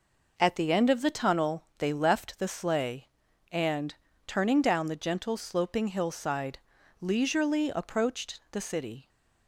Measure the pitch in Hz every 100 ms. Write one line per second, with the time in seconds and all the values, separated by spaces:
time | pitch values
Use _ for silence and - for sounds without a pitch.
0 | _ _ _ _ 180 - 160 175 247 254
1 | 294 - 226 170 151 160 _ _ 147 147
2 | 156 202 - - 185 - 175 156 127 127
3 | _ _ _ _ _ 175 165 147 147 -
4 | _ _ - 202 202 285 262 170 160 156
5 | 165 180 - 226 - 175 180 226 220 190
6 | 170 - 156 139 135 - _ _ _ _
7 | 180 214 262 311 302 302 302 - - 220
8 | 240 - - - _ 208 - 165 127 120
9 | _ _ _ _